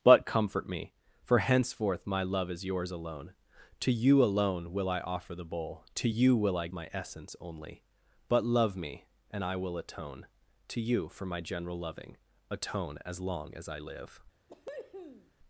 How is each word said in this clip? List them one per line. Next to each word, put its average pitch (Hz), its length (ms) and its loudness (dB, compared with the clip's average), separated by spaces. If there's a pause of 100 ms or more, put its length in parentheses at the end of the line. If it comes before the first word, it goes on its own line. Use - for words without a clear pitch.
But 123 220 10
comfort 107 420 0
me, 82 260 -6 (300)
for 120 160 4
henceforth 107 680 0
my 95 160 0
love 92 260 -2
is 90 160 -8
yours 90 260 -4
alone, 82 420 -8 (480)
To 131 100 2
you 131 320 6
alone 98 500 2
will 95 140 0
I 90 120 0
offer 90 340 -6
the 87 120 -8
bowl, 80 400 -8 (100)
to 120 140 0
you 120 280 6
will 101 220 2
I 85 140 -2
My 85 200 -6
essence - 480 -10
only, 80 440 -12 (440)
but 120 160 4
love 117 320 2
me, 76 300 -8 (240)
and 101 140 -4
I 92 120 -2
will 92 220 -4
atone 73 480 -10 (420)
To - 120 -4
you 113 280 0
for - 180 -10
my 87 140 -4
general 87 380 -6
loving, 82 380 -8 (340)
atone 92 560 -6
as 90 140 -8
long 87 340 -4
as - 140 -12
I 78 100 -8
live. 73 440 -12 (1300)